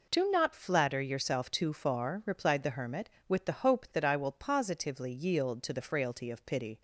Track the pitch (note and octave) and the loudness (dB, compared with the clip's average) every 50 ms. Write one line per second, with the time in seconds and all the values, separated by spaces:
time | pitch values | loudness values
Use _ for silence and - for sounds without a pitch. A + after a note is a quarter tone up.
0 | _ _ - E4 F#4+ G4+ G4 F4 D#4+ D4 - - - - F3+ E3+ D3 C#3 C#3 C3+ | _ _ 0 0 2 2 4 2 2 2 -2 -8 -4 2 4 4 4 4 0 -2
1 | C3+ C3 C3+ C3+ - - C#3 B2+ B2+ - - - F3+ D#3 D3+ - - D3 B2+ A#2+ | -2 -2 -4 -4 0 0 0 -2 -2 -4 -2 -2 0 -2 -2 0 0 0 0 2
2 | A#2+ C3 E3+ G#3 - G#3 F#3 - - E3 D3 C#3+ C3 D3+ B2 C#3+ B2 A#2+ B2+ F3 | -2 -2 -4 -4 -4 -6 -6 0 2 2 2 2 0 -4 -4 -4 -6 -4 -6 -6
3 | - - _ _ _ _ F#3 F3+ _ - D3+ - - C4 C4 - - - - E3 | -8 -10 _ _ _ _ -2 0 _ -4 -4 2 4 4 4 4 0 -4 -2 2
4 | D3+ C#3+ C#3+ C#3+ C#3 C#3 - _ - - C#4+ C#4+ B3 F#3+ E3+ - - D3+ C3 B2+ | 2 4 2 2 0 -4 -4 _ -2 0 0 2 2 0 -4 -4 -4 -6 -6 -4
5 | B2+ B2+ B2 B2+ D#3+ F#3 F3+ D3+ C3+ B2+ A#2+ B2 - - C#3 C3 - - E3 D3 | -6 -6 -6 -4 -2 0 2 2 2 0 -2 -4 -6 -6 -6 -6 -4 -2 0 0
6 | C3 B2 A#2+ - B2+ A#2+ A#2 - _ - D#3 B2+ A#2+ G#2+ A2 _ | 0 -2 -4 -6 -8 -8 -8 -8 _ -4 -4 -4 -4 -6 -8 _